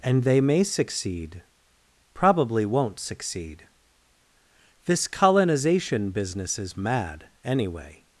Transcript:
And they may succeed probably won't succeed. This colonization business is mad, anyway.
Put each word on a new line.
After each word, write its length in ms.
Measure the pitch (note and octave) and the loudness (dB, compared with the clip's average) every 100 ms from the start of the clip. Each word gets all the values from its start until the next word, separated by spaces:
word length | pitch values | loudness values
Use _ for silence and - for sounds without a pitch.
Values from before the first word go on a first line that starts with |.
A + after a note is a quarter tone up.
And 200 | C3 C3 | 2 2
they 180 | B2+ C3 | 4 4
may 220 | C3+ D#3 | 4 2
succeed 800 | G3 - - - G#2 F2 D#2+ F2 _ _ _ _ _ _ _ - | 2 0 -2 -4 -6 -6 -8 -14 _ _ _ _ _ _ _ 2
probably 460 | F#3 F3+ A#2+ A2+ G#2 | 2 4 2 2 2
won't 320 | B2 B2 F2+ | 0 0 -4
succeed. 640 | - - - F#2 D#2+ D#2 - _ _ _ _ _ _ _ _ _ _ _ | -12 -10 -8 -8 -10 -14 -20 _ _ _ _ _ _ _ _ _ _ _
This 220 | - F3 - | -2 -2 -2
colonization 1040 | - F#3+ G3 F3+ D3 D3+ F3+ - A#2 G2+ | 4 6 6 4 2 2 0 0 -2 -2
business 480 | G2 F#2+ F#2+ F#2 - | -4 -4 -6 -6 -6
is 180 | F#2 F#2+ | -8 -6
mad, 480 | G2+ B2+ F2 D2+ - _ | -2 -2 -4 -10 -20 _
anyway. 600 | A#2+ C3 G2 E2+ D2 - _ _ | -4 -2 -2 -6 -14 -20 _ _